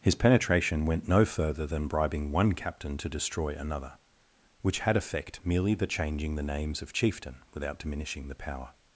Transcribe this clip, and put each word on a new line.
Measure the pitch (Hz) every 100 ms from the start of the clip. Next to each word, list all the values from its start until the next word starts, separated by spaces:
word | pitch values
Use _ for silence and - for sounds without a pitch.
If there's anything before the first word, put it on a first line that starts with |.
His | 101
penetration | - 117 123 - 87 - 78
went | 78 80 -
no | 92
further | 107 - 78 73 76
than | 78 76
bribing | 78 76 78 73
one | 78 104
captain | 90 85 - 73 71
to | -
destroy | 76 - - 78
another; | 76 76 73 67 - _ _ _ _ _ _
which | 95 -
had | - 107
effect | - 78 - -
merely | 87 90 95
the | 104 95
changing | - 78 76 78
the | 76
names | 73 73 76 76
of | -
chieftain | - 113 - 69 65 -
without | 71 71 71
diminishing | 78 73 76 71 69
the |
power. | 67 76 67 67 _ _